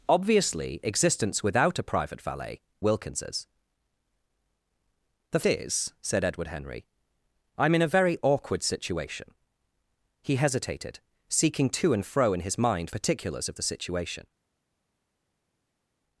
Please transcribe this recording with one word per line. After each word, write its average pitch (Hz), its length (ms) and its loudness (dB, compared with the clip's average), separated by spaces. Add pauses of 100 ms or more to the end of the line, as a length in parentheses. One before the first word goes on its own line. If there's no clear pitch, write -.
Obviously 175 760 2
existence 110 600 2
without 123 360 2
a - 40 -4
private - 380 -2
valet 65 400 -8 (180)
Wilkins's. - 680 -2 (1800)
"The 165 160 0
is," - 560 -2
said 98 220 0
Edward 85 240 -2
Henry, 69 380 -10 (720)
"I'm 151 160 4
in 165 80 4
a 165 140 2
very 180 260 4
awkward 135 400 2
situation." - 720 -6 (880)
He 143 140 0
hesitated, 123 640 -2 (280)
seeking 147 420 2
to 156 240 2
and 98 100 2
fro 117 300 2
in 87 80 -2
his 92 160 -4
mind 98 320 0
particulars - 600 -4
of - 80 -10
the - 120 -6
situation. - 580 -6 (1900)